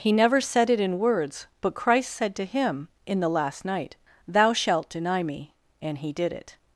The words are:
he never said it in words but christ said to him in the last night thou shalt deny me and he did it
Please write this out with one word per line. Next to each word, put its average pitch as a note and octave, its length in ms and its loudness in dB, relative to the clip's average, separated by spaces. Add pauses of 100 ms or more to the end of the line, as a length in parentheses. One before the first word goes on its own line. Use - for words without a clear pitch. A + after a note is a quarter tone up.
he G#3+ 100 2
never A#3 300 4
said A#3+ 300 2
it A#3 80 4
in F#3 180 0
words F#3+ 480 0 (160)
but G3 140 -2
christ B3 360 2
said G3+ 240 -4
to G3 100 -4
him F#3 440 -2 (160)
in G3 140 -2
the E3+ 100 2
last D3+ 340 -2
night F#3+ 340 -6 (300)
thou G#3 240 4
shalt F#3 380 0
deny F3 320 -2
me C#3+ 320 -8 (260)
and D3+ 200 -8
he D3 120 -6
did E3+ 220 -2
it - 220 -14 (200)